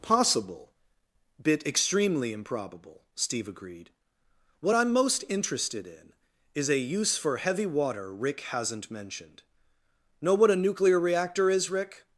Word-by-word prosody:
"Possible, 250 - +2 0.7
bit 155 -1 +1
extremely 155 - +1
improbable," 105 -5 -11
Steve 115 -3 -3
agreed. 90 -3 -15 0.7
"What 205 +8 +2
I'm 235 +1 +3
most 255 0 +3
interested 195 - -3
in 80 -2 -21 0.4
is 145 -1 -1
a 140 -2 +3
use 195 +11 0
for - - -2
heavy 190 +3 -1
water 130 - -3
Rick 135 +7 -4
hasn't 110 -2 -5
mentioned. 95 -7 -13 0.8
Know 185 +5 +3
what 220 +1 +7
a 185 -2 +1
nuclear 190 -2 +3
reactor 175 +2 +1
is, 185 -1 +1
Rick?" 195 +1 -6
175 Hz, 135 wpm, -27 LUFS, -, 0.8 s, what